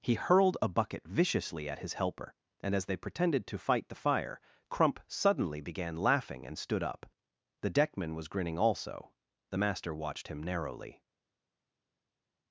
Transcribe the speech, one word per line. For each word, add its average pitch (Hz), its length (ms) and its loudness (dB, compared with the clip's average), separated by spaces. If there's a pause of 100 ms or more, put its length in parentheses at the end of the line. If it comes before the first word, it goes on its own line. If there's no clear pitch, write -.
He 120 140 2
hurled 190 460 6
a 113 80 2
bucket - 360 0
viciously 87 640 0
at 71 100 -6
his - 140 -6
helper. - 400 -4 (300)
And 98 120 2
as 98 100 0
they 95 120 -2
pretended 156 500 -2
to 101 100 -6
fight - 320 -2
the - 60 -12
fire, 127 440 -2 (300)
Crump - 380 2
suddenly 101 540 2
began 85 340 -4
laughing 90 500 0
and 76 120 -8
stood 98 260 0
up. - 240 -4 (540)
The 101 100 0
deckman 90 420 2
was 80 140 -6
grinning 85 320 -2
also. 95 540 0 (360)
The 98 80 -2
master 98 380 0
watched 76 340 -6
him 76 160 -6
narrowly. 69 580 -6 (1500)